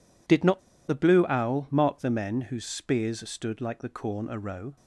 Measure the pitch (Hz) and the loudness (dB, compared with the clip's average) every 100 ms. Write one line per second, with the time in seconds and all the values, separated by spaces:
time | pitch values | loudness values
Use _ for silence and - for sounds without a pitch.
0 | _ _ - 160 175 190 _ _ - 139 | _ _ 2 4 4 2 _ _ -6 2
1 | 160 180 175 131 117 135 139 139 147 - | 6 6 6 0 0 -2 0 2 2 0
2 | 127 117 101 117 123 120 - - - 127 | -2 -2 -2 -4 -4 -10 -8 -12 -2 0
3 | 110 113 113 - 117 110 117 113 127 - | 0 -4 -10 -8 -6 -6 -8 -8 -10 -8
4 | 113 104 110 113 101 95 110 143 | -6 -6 -6 -6 -8 -10 -12 -14